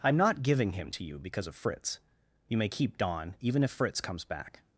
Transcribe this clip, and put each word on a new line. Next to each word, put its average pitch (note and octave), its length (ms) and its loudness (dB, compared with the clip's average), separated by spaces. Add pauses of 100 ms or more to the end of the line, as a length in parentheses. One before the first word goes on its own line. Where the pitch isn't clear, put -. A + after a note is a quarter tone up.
"I'm C#3 140 6
not F#3 240 4
giving B2+ 320 2
him E2+ 180 -6
to - 120 -8
you D2 160 -8
because F2 280 -6
of D#2+ 100 -12
Fritz. - 420 -4 (480)
You A#2 100 0
may G#2+ 120 2
keep A#2+ 280 -2
Don F2 440 -2
even B2+ 220 2
if C3 80 2
Fritz - 280 -2
comes F2 260 -6
back." - 360 -10 (160)